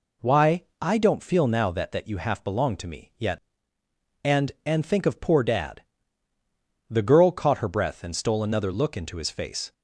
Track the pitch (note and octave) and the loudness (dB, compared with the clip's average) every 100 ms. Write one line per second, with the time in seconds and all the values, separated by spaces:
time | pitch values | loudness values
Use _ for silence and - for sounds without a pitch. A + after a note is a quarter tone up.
0 | _ _ A2+ C#3+ D#3 F3 _ _ D#3+ A3 | _ _ 2 4 4 2 _ _ -2 2
1 | G#3 C3+ - F3+ C3 A2+ G#2 F2 D#2+ F#2+ | 2 0 0 0 2 2 0 -2 -4 -6
2 | - G2 G2+ G2+ - G2 C#3 F#2 F#2 D2+ | -6 -6 -4 -4 -4 -2 -2 -4 -10 -12
3 | - _ G#2+ E2+ _ _ _ _ _ _ | -16 _ -6 -6 _ _ _ _ _ _
4 | _ _ C#3+ C#3+ C#3 - - D#3+ D3 G3+ | _ _ 0 0 0 -6 -4 -4 0 0
5 | D#3+ - - D#3 B2 G#2+ C#2+ G#1 _ _ | 0 -2 2 2 2 -2 -4 -12 _ _
6 | _ _ _ _ _ _ _ _ _ A2+ | _ _ _ _ _ _ _ _ _ -2
7 | G#2 D3+ F3+ F3 D3+ C3 G#2 G#2 E2+ - | 6 6 6 4 0 0 -2 -2 -2 -4
8 | F2 E2 A#2 A2 G#2+ A2 G2 F#2+ D3+ - | -10 -4 -2 -2 0 -2 -2 -2 -4 -4
9 | D#2+ E2 D2 - D2+ - - _ | -8 -8 -8 -8 -8 -8 -12 _